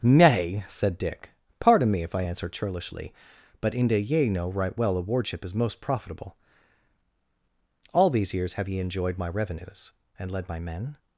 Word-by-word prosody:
"Nay," 115 Hz, -, +7 dB
said 100 Hz, -4 st, 0 dB
Dick, -, -, -6 dB, 0.3 s
"pardon 225 Hz, -, +7 dB
me 95 Hz, -4 st, 0 dB
if 85 Hz, +2 st, -7 dB
I 95 Hz, -, 0 dB
answer 85 Hz, -1 st, -4 dB
churlishly; 90 Hz, 0 st, -6 dB, 0.5 s
but 110 Hz, +1 st, -1 dB
inde 125 Hz, -1 st, +2 dB
ye 120 Hz, +7 st, +2 dB
know 90 Hz, -3 st, -2 dB
right 95 Hz, 0 st, -3 dB
well 105 Hz, -6 st, +1 dB
a -, -, 0 dB
wardship 115 Hz, +3 st, -2 dB
is 90 Hz, -1 st, -7 dB
most 115 Hz, -1 st, -1 dB
profitable. -, -, -6 dB, 1.6 s
All 185 Hz, +2 st, +7 dB
these 105 Hz, -, 0 dB
years 90 Hz, -1 st, -1 dB
have 100 Hz, -1 st, -4 dB
ye 95 Hz, 0 st, -3 dB
enjoyed 90 Hz, -1 st, -3 dB
my 90 Hz, -2 st, -4 dB
revenues, 95 Hz, 0 st, -6 dB, 0.3 s
and 95 Hz, -, -7 dB
led 95 Hz, -1 st, -5 dB
my 85 Hz, -1 st, -7 dB
men? 90 Hz, -, -8 dB
95 Hz, 170 wpm, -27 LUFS, 90-115 Hz, 1.6 s, Nay